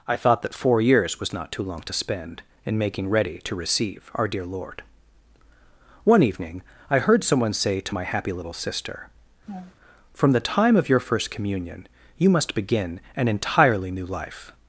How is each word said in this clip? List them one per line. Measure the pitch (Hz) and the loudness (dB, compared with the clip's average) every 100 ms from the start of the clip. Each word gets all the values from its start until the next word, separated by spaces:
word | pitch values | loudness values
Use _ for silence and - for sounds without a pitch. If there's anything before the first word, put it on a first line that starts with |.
| - | -4
I | 120 | 2
thought | 127 113 | 4 4
that | - | 0
four | - 131 113 | -2 2 4
years | 117 127 85 - | 6 4 4 -4
was | 101 | -6
not | 98 78 | -8 -8
too | - | -8
long | 95 82 | -8 -8
to | - | -8
spend | - - 98 82 - _ _ | -8 -6 -8 -8 -14 _ _
in | - 110 | -4 -2
making | 104 98 95 | -2 -2 0
ready | 110 98 - | 0 0 -6
to | - | -8
receive | 95 82 - 107 - - | -6 -4 -2 -2 -6 -10
Our | - 110 | -4 -2
dear | 98 | -4
Lord. | 90 95 76 - - _ _ _ _ _ _ _ _ _ _ - | -6 -8 -10 -14 -20 _ _ _ _ _ _ _ _ _ _ -2
One | - 226 | 4 6
evening | 123 - 82 90 - - - | 6 0 -10 -12 -16 -20 0
I | 135 | 0
heard | 180 226 | 4 2
someone | - 135 113 | 4 2 2
say | 98 107 95 | 0 -2 -2
to | - | -4
my | 95 | -6
happy | 90 107 95 | -4 -4 -4
little | 90 85 | -6 -8
sister: | - - - - - - _ _ _ - 185 185 _ _ _ _ | -8 -8 -8 -10 -14 -16 _ _ _ -16 -14 -16 _ _ _ _
"From | - 143 | 0 2
the | 123 | 4
time | - - 233 220 | 0 2 4 4
of | 139 | 4
your | 127 | 2
First | - 110 - | 2 -4 -4
Communion | - 101 95 87 85 - _ _ _ | -6 -4 -4 -6 -12 -18 _ _ _
you | 180 | 4
must | 175 - | 4 0
begin | - 98 113 90 87 - - | -4 -2 -2 -2 -8 -10 -2
an | 120 | 0
entirely | 104 - - 143 104 92 | 0 0 4 4 4 -4
new | 95 90 | -6 -6
life." | 90 - - - _ | -8 -10 -14 -20 _